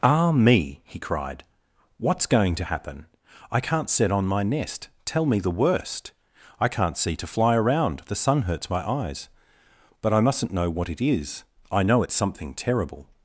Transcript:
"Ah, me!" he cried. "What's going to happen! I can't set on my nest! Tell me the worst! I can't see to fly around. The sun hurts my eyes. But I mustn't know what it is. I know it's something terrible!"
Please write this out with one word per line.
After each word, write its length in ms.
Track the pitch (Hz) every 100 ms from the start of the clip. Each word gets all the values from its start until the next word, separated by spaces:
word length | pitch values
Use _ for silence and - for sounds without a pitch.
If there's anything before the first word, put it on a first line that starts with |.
"Ah, 280 | 123 156 170
me!" 500 | 151 113 117 71 71
he 140 | _ -
cried. 460 | - 76 69 65 - _ _ _ _ _
"What's 280 | 120 180
going 300 | - 120 95
to 80 | 85
happen! 440 | 87 78 - 71 - _ _ - -
I 80 | 120
can't 300 | - 160 135
set 240 | - 104
on 140 | 98 95
my 160 | 101
nest! 460 | 101 147 104 - - _
Tell 200 | - 160
me 160 | 160 104
the 100 | 92
worst! 640 | 87 147 165 - - - _ _ _ - -
I 80 | 117
can't 280 | - 87 -
see 200 | - -
to 100 | -
fly 300 | - 113 117
around. 460 | 110 151 131 71 -
The 80 |
sun 280 | 104 - 147
hurts 280 | 92 82 -
my 160 | 90 98
eyes. 400 | 139 90 69 - _ _ _ _ _ _ _
But 120 | 110
I 80 | 107
mustn't 320 | 120 135 -
know 180 | 92 87
what 180 | 82 87
it 120 | 80
is. 420 | 131 104 73 - _ _ _
I 120 | 101
know 200 | 95 120
it's 140 | 90
something 380 | - 101 - 73
terrible!" 540 | 65 - 123 76 69 - _